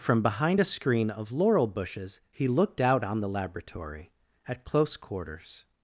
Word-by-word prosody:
From 115 -4 +2
behind 155 - +2
a - - +6
screen 120 - +1
of 110 +1 -9
laurel 185 - +3
bushes 95 -1 -8
he 135 - -2
looked 185 +6 +1
out 130 -1 +4
on 110 +2 -3
the 100 - -3
laboratory, 85 -5 -8 0.4
at 125 0 -8
close 150 0 +1
quarters. 85 -5 -11
115 Hz, 165 wpm, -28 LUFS, 100-145 Hz, 0.4 s, a